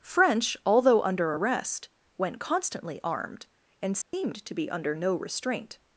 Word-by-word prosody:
French, 300 -11 +4
although 240 +3 +7
under 175 -5 0
arrest, 245 +12 -1 0.3
went - - -2
constantly 370 +4 -3
armed, - - -5 0.3
and 195 +1 -2
seemed 235 - -4
to - - -9
be 315 -3 -3
under 150 -3 -2
no 180 +3 0
restraint. 255 +8 -4
220 Hz, 140 wpm, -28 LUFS, 185-300 Hz, 0.3 s, although